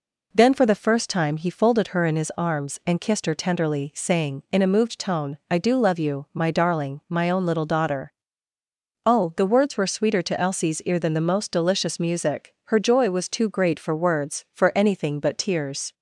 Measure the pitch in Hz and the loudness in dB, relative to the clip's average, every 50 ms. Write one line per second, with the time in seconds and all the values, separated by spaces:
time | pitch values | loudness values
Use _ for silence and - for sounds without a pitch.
0 | _ _ _ _ _ _ _ 190 226 262 269 - 262 214 202 - - 220 226 233 | _ _ _ _ _ _ _ 6 6 6 6 4 4 2 2 0 2 0 0 0
1 | - - - 190 156 147 151 160 160 180 - - 214 233 240 220 190 - - 180 | -2 -4 -2 -2 -2 -2 -2 -4 -4 -6 0 2 2 2 4 2 0 0 -2 0
2 | 170 165 156 160 156 - - - 170 170 160 147 143 143 - - _ - 175 170 | 0 2 0 0 -2 -4 -4 -4 -4 -2 -2 -4 -6 -8 -10 -6 _ -2 -2 -2
3 | - - 214 - - 170 156 - - 190 175 170 165 151 151 143 139 147 _ - | 0 -2 -2 -2 -2 -4 -4 -2 -2 -2 0 0 0 0 0 -2 -4 -6 _ -10
4 | - - 175 165 156 143 135 139 _ _ - 190 196 190 190 214 240 226 - - | -2 0 0 0 0 -2 -6 -8 _ _ 0 2 2 4 2 2 0 0 -4 -10
5 | - 208 180 160 147 139 147 - _ _ 170 175 - 226 254 262 233 190 180 170 | -6 -4 -4 -4 -4 -6 -8 -12 _ _ -2 0 2 0 2 4 2 2 2 0
6 | 156 147 143 139 147 _ _ 165 165 165 156 180 170 175 170 156 143 135 139 143 | -2 -2 -2 -4 -8 _ _ -2 -2 0 2 2 0 2 0 -2 -4 -6 -8 -12
7 | _ _ 170 170 175 175 180 190 185 170 165 160 156 156 165 156 160 151 143 135 | _ _ -2 -2 0 0 0 0 0 0 -2 -2 -2 -2 0 0 0 -2 -2 -6
8 | 143 147 _ _ _ _ _ _ _ _ _ _ _ _ _ _ _ _ _ _ | -6 -12 _ _ _ _ _ _ _ _ _ _ _ _ _ _ _ _ _ _
9 | _ 220 240 240 180 165 165 - 196 190 226 254 285 285 - - 196 185 - - | _ 2 2 2 2 -2 0 0 0 4 4 2 2 2 0 -4 -2 -2 -2 -2
10 | 214 220 214 185 170 - 185 - 180 185 185 - - 160 156 - - - 180 170 | 0 0 0 0 -2 -2 -4 -2 -2 -2 -2 -2 -2 -2 -2 -2 -2 -2 -2 0
11 | - 165 156 156 160 170 180 208 208 - - 175 165 175 190 - - 170 - - | 0 0 0 0 0 0 0 -2 -2 -2 -2 0 2 2 0 0 -2 -4 -4 -2
12 | 175 170 175 170 - 151 139 110 - - _ _ _ - 226 220 196 240 240 262 | -2 -2 -2 0 -2 -2 -2 -2 -10 -18 _ _ _ 0 0 2 4 4 4 4
13 | 254 196 180 185 175 - - - 226 208 - - 190 175 156 - - - 156 156 | 4 2 0 -2 -4 -4 -2 -2 -2 -2 0 0 0 0 0 -2 -2 -4 -2 0
14 | 170 180 165 151 143 156 - - - _ _ - 190 175 - 196 208 214 190 - | 0 0 0 0 -2 -6 -8 -12 -14 _ _ 2 2 2 4 4 2 2 2 0
15 | - 151 147 147 147 151 - - - 208 185 160 147 135 139 - - - _ _ | -4 -4 -4 0 -2 -2 -2 -2 -4 -2 -2 -2 -2 -6 -8 -8 -10 -10 _ _